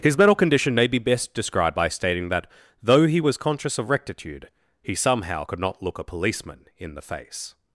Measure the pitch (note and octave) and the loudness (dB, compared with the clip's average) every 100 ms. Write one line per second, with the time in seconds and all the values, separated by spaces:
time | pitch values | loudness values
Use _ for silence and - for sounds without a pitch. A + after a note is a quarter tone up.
0 | D3+ C#3+ G3+ G3+ E3+ C#3+ C#3+ A#2 A#2+ B2 | 2 6 6 6 4 4 2 2 2 0
1 | A#2+ B2 - - - F#2+ E2 E2 E2+ - | 0 0 -2 -6 -4 0 0 2 -2 0
2 | F#2 F2 F2 F2+ - - _ _ G#2+ C3+ | -2 -2 -2 -4 -4 -20 _ _ 4 4
3 | D#3+ E3 D3+ B2+ D#3 D3 D3 - A2+ C#3+ | 4 2 0 -2 -4 -4 -6 -6 -2 -2
4 | - - E2 C#2+ - _ _ _ - F#2 | -4 -14 -14 -14 -18 _ _ _ -8 -2
5 | C3+ B2 F2 E2 D2 F2 F#2 - F#2 - | 0 0 -2 -6 -6 -4 -6 -4 -8 -8
6 | D#2 F2 G2+ G#2+ - D2+ _ _ E2+ C#2+ | -12 -4 -2 -2 -10 -18 _ _ -14 -14
7 | - D#2+ - - - _ _ | -12 -14 -12 -14 -14 _ _